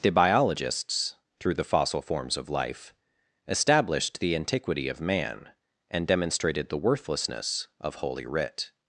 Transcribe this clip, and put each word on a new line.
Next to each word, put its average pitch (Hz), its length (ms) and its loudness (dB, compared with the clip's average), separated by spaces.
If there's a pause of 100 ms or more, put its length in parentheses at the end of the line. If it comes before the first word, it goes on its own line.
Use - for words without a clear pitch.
The 104 80 4
biologists, 90 1040 2 (260)
through 90 140 0
the 78 100 -2
fossil 76 380 2
forms 67 380 -4
of 65 100 -10
life, 67 460 -6 (560)
established 107 720 2
the 87 140 2
antiquity 80 540 -2
of 65 140 -6
man 80 480 -2 (420)
and 85 160 -2
demonstrated 82 640 0
the 78 80 -2
worthlessness 76 920 -2 (140)
of 73 140 -6
Holy 64 300 -6
Writ. - 460 -4 (160)